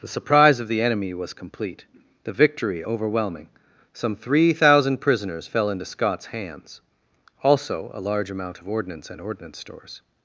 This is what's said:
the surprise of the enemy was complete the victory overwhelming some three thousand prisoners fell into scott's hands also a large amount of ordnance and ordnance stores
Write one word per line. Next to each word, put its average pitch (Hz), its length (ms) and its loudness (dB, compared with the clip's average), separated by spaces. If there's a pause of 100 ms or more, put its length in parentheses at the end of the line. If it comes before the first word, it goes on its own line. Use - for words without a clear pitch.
the 101 60 -14
surprise 147 520 6
of 117 80 -6
the 110 140 0
enemy 104 320 0
was 87 200 -8
complete 87 520 -10 (380)
the 107 100 -8
victory 107 500 0
overwhelming 104 680 -4 (440)
some 110 240 -4
three 156 380 2
thousand 143 480 4
prisoners 98 440 0
fell 107 240 0
into 92 160 -4
scott's - 420 -2
hands 92 540 -12 (640)
also 110 500 2
a 107 80 -10
large 101 300 -2
amount 92 320 -8
of 87 80 -14
ordnance 92 420 -6
and 82 120 -14
ordnance 92 360 -10
stores - 440 -18 (240)